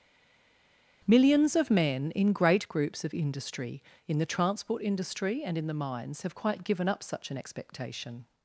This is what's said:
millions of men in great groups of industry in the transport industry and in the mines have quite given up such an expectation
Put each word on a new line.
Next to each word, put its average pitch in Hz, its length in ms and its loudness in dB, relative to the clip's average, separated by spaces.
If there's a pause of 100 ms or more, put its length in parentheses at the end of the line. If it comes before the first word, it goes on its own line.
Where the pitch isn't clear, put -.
(1040)
millions 277 520 6
of 320 120 2
men 151 440 2
in 202 180 2
great 185 380 4
groups - 340 -2
of 156 100 -4
industry 135 720 -6 (240)
in 151 120 0
the 156 80 2
transport 208 560 -2
industry 202 600 -4
and 175 140 -4
in 156 100 -4
the 160 60 -4
mines 139 480 -6
have - 160 -8
quite 196 300 -4
given 180 240 -2
up - 160 -4
such - 260 -8
an 135 80 -6
expectation 123 880 -12 (200)